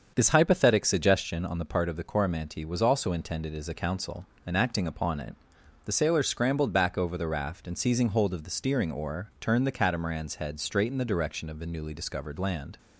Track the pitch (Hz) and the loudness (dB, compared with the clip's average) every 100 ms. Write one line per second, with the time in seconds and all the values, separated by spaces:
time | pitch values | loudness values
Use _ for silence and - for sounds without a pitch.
0 | _ - 117 156 165 180 127 110 - 92 | _ 0 4 4 6 6 6 6 2 4
1 | 98 95 - 85 87 85 85 90 85 80 | 6 4 2 -4 -2 -4 -2 0 0 -2
2 | - 107 95 82 78 - 78 87 113 135 | -2 0 2 0 -4 -6 -4 2 4 4
3 | - 85 - 80 80 78 76 82 85 92 | 0 -2 -2 -4 -4 -6 -6 -4 -2 -2
4 | - - - _ - 90 120 - 87 - | -6 -10 -12 _ -4 0 0 0 -2 -2
5 | 90 76 57 - _ - - - - - | -2 -2 -6 -14 _ -20 -20 -14 -6 0
6 | 156 165 131 - 123 139 131 92 90 - | 2 2 0 0 0 2 2 2 2 2
7 | 87 85 82 76 71 82 - 87 123 120 | -2 0 -2 -2 -4 -8 -10 -2 0 2
8 | 120 110 101 87 76 - 127 139 85 69 | 2 2 2 0 -6 -6 -2 0 0 -2
9 | 76 80 101 - - 117 135 - 95 85 | -4 -6 -8 -6 0 2 2 2 0 2
10 | 82 80 78 - 76 76 - 104 113 131 | -2 -4 -6 -6 -6 -6 -2 0 2 0
11 | 120 90 80 - 80 78 82 82 78 76 | 0 0 0 -4 -8 -6 -6 -4 -6 -6
12 | - 69 73 76 95 82 71 - - | -6 -6 -6 -4 -2 -2 -6 -14 -20